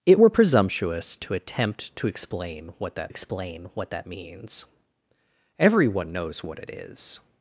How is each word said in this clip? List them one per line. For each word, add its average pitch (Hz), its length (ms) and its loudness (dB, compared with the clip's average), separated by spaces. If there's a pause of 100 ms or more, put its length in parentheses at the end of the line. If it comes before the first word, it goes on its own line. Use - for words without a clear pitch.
It 185 160 8
were 220 120 8
presumptuous 101 880 4
to - 160 -8
attempt - 640 -6
to - 100 -4
explain 85 720 -8
what 92 160 -8
that 80 180 -10
explain 90 680 -10
what 98 160 -6
that - 160 -8
means. 87 600 -12 (920)
Everyone 120 540 2
knows 85 320 -6
what 80 160 -12
it - 100 -14
is. - 520 -10 (180)